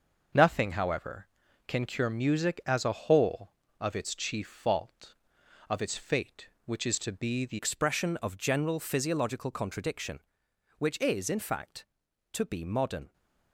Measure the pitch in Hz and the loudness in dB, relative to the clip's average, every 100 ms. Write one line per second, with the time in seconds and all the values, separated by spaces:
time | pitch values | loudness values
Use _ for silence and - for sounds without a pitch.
0 | _ _ _ 131 165 - 104 87 92 80 | _ _ _ 6 8 6 -2 0 0 -2
1 | - - - _ _ _ - 127 123 - | -4 -12 -16 _ _ _ -4 -4 -2 -2
2 | 120 113 135 156 170 - - 127 117 110 | -2 2 2 2 0 -2 0 2 2 -2
3 | - 156 104 - 98 _ _ _ 107 101 | 6 6 6 0 -12 _ _ _ -4 -4
4 | - - - 107 - - 120 95 - _ | -6 -6 -4 -4 -8 -2 0 0 -2 _
5 | - _ _ _ _ - - 104 104 - | -20 _ _ _ _ -20 -6 -4 -2 -6
6 | - 139 95 - - _ - 117 120 107 | -2 -2 -2 -14 -20 _ -8 -4 -2 -2
7 | - 98 117 123 127 107 - - 151 - | -4 -4 -4 -2 -4 -4 -4 0 0 2
8 | 175 170 107 95 - 135 151 160 - 139 | -2 -2 -4 -4 0 0 0 -2 -2 -2
9 | 139 160 120 127 131 - 101 104 156 - | 0 0 0 -2 -6 -4 -4 -2 -6 -6
10 | - 71 _ _ _ _ _ _ 151 - | -10 -10 _ _ _ _ _ _ -2 0
11 | 269 113 104 208 - 78 - - - _ | 0 0 -2 -4 -2 -6 -6 -18 -20 _
12 | _ _ _ - 113 92 85 113 135 87 | _ _ _ -4 -4 -4 -2 0 0 -4
13 | 71 _ _ _ _ | -10 _ _ _ _